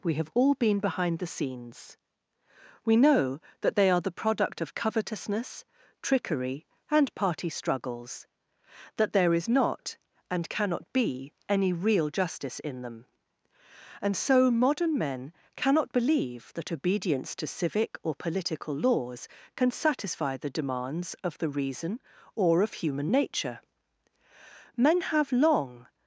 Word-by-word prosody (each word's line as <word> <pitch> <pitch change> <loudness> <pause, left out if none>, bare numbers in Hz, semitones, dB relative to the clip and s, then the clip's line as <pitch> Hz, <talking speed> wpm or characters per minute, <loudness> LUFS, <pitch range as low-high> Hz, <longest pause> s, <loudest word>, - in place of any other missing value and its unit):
We 165 -4 0
have 155 0 -3
all 270 +3 +5
been 220 -6 +2
behind 180 -4 -1
the 180 - -4
scenes, 125 -6 -7 0.9
we 225 0 +5
know 225 - +5 0.2
that - - +1
they 195 -3 +6
are 175 -1 +4
the 190 0 -5
product 220 -1 0
of 165 - -5
covetousness, 220 0 -3 0.4
trickery, 150 - -1 0.2
and 300 -3 +4
party 180 -3 -1
struggles; 125 -6 -4 0.7
that 215 -1 +2
there 180 -4 +5
is 170 0 -1
not 255 +4 +1 0.3
and 170 -2 -2
cannot 205 -5 -2
be 140 - -1 0.2
any 195 -2 +2
real 180 -3 +2
justice 155 -6 -3
in 130 -4 -7
them. 120 -1 -11 1.0
And 200 -1 0
so 255 -2 +5
modern 285 +7 +2
men 135 - -4 0.2
cannot 280 +3 +2
believe 240 - 0
that 165 - -7
obedience 165 -3 -1
to 155 - -4
civic 185 +8 -2
or 160 - -2
political 165 -1 -3
laws 125 - 0 0.3
can 250 -1 +3
satisfy 195 - -1
the 140 +1 -7
demands 140 +4 -3
of 175 -4 -4
the 160 - -1
reason 145 - -4 0.4
or 175 -4 +4
of 215 - -2
human 150 +2 -2
nature. 275 +6 0 1.1
Men 305 +9 +5
have 300 -4 +1
long 145 - +2
180 Hz, 135 wpm, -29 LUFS, 145-230 Hz, 1.1 s, they